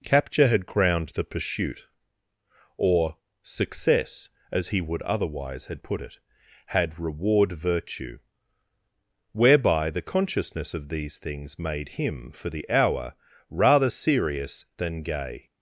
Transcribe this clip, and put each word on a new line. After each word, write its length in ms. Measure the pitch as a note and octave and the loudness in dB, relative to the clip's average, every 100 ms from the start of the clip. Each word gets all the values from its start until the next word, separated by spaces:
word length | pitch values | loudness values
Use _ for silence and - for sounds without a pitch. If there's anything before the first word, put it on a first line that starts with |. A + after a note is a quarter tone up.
Capture 440 | - C#3+ - - C3 | 4 2 2 4 4
had 180 | G#2+ | 4
crowned 440 | F#2 G#2 F#2 E2+ D#2+ | 2 4 4 4 0
the 140 | - | -4
pursuit 640 | E2+ F2 - - E2 - - _ _ _ _ _ _ _ _ - | -4 -4 -6 -4 -4 -6 -16 _ _ _ _ _ _ _ _ 0
or 400 | G2 F2 D#2+ - _ _ | 2 4 2 -4 _ _
success, 880 | - - - - - A#2+ B1 - - _ _ | -12 -4 -4 0 2 2 0 -6 -6 _ _
as 180 | F#2 F2+ | -4 0
he 120 | G2+ | -2
would 200 | D#2+ E2 | -2 -4
otherwise 640 | - G#2+ F2+ D2 C2+ C2+ - | -2 -2 -2 -4 -8 -8 -8
had 180 | D#2 | -10
put 180 | - G2+ | -6 -6
it, 180 | B1+ - _ _ _ - _ | -6 -16 _ _ _ -20 _
had 320 | F#2+ E2 D2+ | 0 0 -2
reward 520 | E2 D2+ G2+ G#2 G2 | -6 -2 2 4 4
virtue; 680 | E2 F2+ E2+ - - B1+ A#1 _ _ _ _ _ _ _ _ _ _ _ | 2 0 -2 -4 -10 -10 -12 _ _ _ _ _ _ _ _ _ _ _
whereby 580 | G#2+ B2 D3 A2+ D#2+ D#2 | 4 6 8 6 2 0
the 120 | E2+ | -4
consciousness 720 | - F#3+ F#3+ - - E2 - | -2 -2 0 -2 -2 -6 -6
of 160 | E2 D2 | -6 -4
these 280 | D#2 D2 - | -6 -4 -6
things 420 | D#2 C#2+ D2 - | -8 -8 -10 -6
made 300 | E2 D2 D2 | -4 -4 -6
him, 420 | - C#3+ C#2 A#1+ | -4 -4 -4 -12
for 180 | - F2 | -10 -8
the 200 | D#2 - | -6 0
hour, 460 | B2 A2+ C#2 B1 - _ _ _ | 2 2 0 -6 -14 _ _ _
rather 400 | D#2+ A2 C#3+ C3 | 2 4 6 4
serious 800 | - - C#3 D#2+ C#2+ C#2 - - - | 0 0 2 0 -2 -6 -8 -12 -6
than 240 | F2 E2 | -6 -4
gay. 480 | D#2 D2+ C2+ A#1+ _ _ | -4 -4 -6 -10 _ _